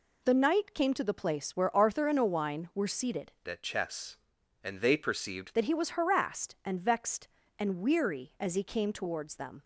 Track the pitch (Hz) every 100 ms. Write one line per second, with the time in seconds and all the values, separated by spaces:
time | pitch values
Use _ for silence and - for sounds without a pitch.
0 | _ _ - 262 277 381 - - 262 262
1 | 202 196 180 151 - - 185 202 220 247
2 | 302 294 220 165 151 147 170 196 202 -
3 | 247 160 - _ - 87 - 110 92 -
4 | - - _ _ _ _ 98 98 120 151
5 | 127 107 - 92 95 - 220 320 339 -
6 | 339 392 - - - - - 185 190 233
7 | - - - _ _ - 208 180 214 330
8 | 247 139 131 _ 196 175 202 226 208 208
9 | 180 160 151 - 131 -